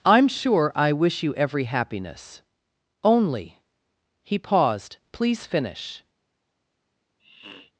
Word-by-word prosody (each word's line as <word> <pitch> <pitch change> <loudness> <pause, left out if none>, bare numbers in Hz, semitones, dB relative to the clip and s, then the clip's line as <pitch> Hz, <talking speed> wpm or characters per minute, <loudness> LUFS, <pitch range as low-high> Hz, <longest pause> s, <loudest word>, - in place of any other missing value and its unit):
"I'm 245 +6 +8
sure 235 - +1
I 150 0 +2
wish 170 +3 +1
you 150 -5 -2
every 145 -1 -1
happiness. 115 -8 -7 0.6
Only" 165 - +2 0.7
He 205 - -2
paused. 110 - 0
"Please 235 -1 -2
finish." 130 - -5
150 Hz, 90 wpm, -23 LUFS, -, 0.7 s, I'm